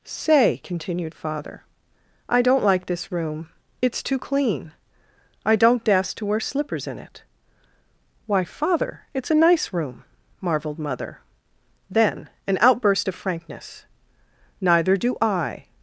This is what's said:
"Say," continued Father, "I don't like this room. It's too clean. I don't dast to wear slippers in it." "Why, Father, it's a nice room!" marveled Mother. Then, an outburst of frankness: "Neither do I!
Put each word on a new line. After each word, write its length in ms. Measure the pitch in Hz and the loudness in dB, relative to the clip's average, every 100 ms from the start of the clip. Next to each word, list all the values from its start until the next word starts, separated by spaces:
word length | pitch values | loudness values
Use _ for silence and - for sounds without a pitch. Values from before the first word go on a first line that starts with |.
"Say," 560 | - - - 302 214 120 | -14 -6 4 4 4 0
continued 500 | - 175 - 175 160 | -6 -6 -4 -4 -4
Father, 500 | - 160 156 - - _ _ _ _ _ _ - | -6 -6 -6 -8 -14 _ _ _ _ _ _ -2
"I 140 | 247 | 2
don't 220 | 247 262 | 2 2
like 220 | 208 185 | 2 2
this 260 | 185 175 - | -2 -8 -4
room. 380 | 175 160 151 160 _ _ _ | -4 -4 -6 -10 _ _ _
It's 200 | 254 - | -4 -2
too 160 | - 269 | -4 -6
clean. 540 | - 277 269 147 160 _ _ _ _ _ _ _ | -2 0 0 -2 -8 _ _ _ _ _ _ _
I 100 | - | 0
don't 280 | 220 226 247 | 4 4 4
dast 340 | - 190 190 - | 2 2 2 -6
to 80 | |
wear 140 | 202 214 | -4 -2
slippers 480 | - 269 285 151 139 | -2 -4 -4 -4 -6
in 100 | 117 | -10
it." 260 | - - _ _ _ _ _ _ _ _ _ _ | -12 -20 _ _ _ _ _ _ _ _ _ _
"Why, 180 | - 196 | -2 0
Father, 580 | 180 - 339 339 - - _ | 0 -4 0 0 -2 -6 _
it's 180 | 262 - | -8 0
a 40 | |
nice 380 | 311 330 349 - | 4 6 4 2
room!" 320 | 180 143 127 - _ _ _ | -4 -4 -8 -20 _ _ _
marveled 380 | 185 156 151 151 | -2 0 -2 -6
Mother. 400 | 147 127 123 151 _ _ _ _ _ _ _ | -4 -4 -6 -10 _ _ _ _ _ _ _
Then, 380 | 202 208 - 147 _ - | 2 2 0 -14 _ -4
an 100 | 196 | 2
outburst 480 | 240 240 202 196 - | 2 2 0 0 -4
of 80 | |
frankness: 680 | - 196 170 - 127 - - _ _ _ _ _ _ _ _ | -6 -6 -6 -8 -14 -14 -20 _ _ _ _ _ _ _ _
"Neither 360 | 185 170 165 190 | 2 2 4 2
do 200 | 240 - | 2 0
I! 460 | 226 190 131 - - _ | 0 0 -4 -6 -16 _